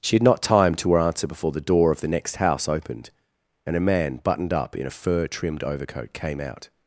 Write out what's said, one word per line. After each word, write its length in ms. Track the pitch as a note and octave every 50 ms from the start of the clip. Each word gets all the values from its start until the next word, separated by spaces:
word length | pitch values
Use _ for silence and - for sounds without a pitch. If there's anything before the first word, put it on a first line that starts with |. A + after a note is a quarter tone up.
She 140 | - - -
had 80 | A2+ A2+
not 180 | B2+ A#2+ -
time 320 | - - A2+ G2+ F#2+ F2 E2
to 220 | - - F2 F2
answer 300 | E2+ E2 E2+ E2 - -
before 240 | D2+ D#2 - - D#2+
the 100 | C#2+ D#2
door 300 | D2 - F2+ E2+ E2+ D#2+
of 100 | D2+ -
the 60 | -
next 300 | D#2 D#2+ - - - -
house 300 | - G2 F2 D2 C2+ -
opened, 440 | - D#2 D#2 - - B1 A#1 A#1 - _ _ _ _ _ _ _ _ _ _ _
and 80 | D#2 E2
a 40 | E2+
man 380 | F2+ G2 F#2+ F2+ D#2+ C#2+ C2
buttoned 340 | B1 _ F#2+ - C#2+ F2+ E2+
up 240 | E2+ D#2 B1+ - -
in 120 | - C2+
a 40 | C2+
fur 380 | - - - F2+ F2 E2+ E2
trimmed 380 | D#2 - - - E2 D2+ D2 -
overcoat 500 | C#2 D2 C#2 C#2+ - - C#2 A#1 - -
came 260 | - - D#2 D2 C#2+
out. 300 | C#2+ C2 - - - _ _ _ _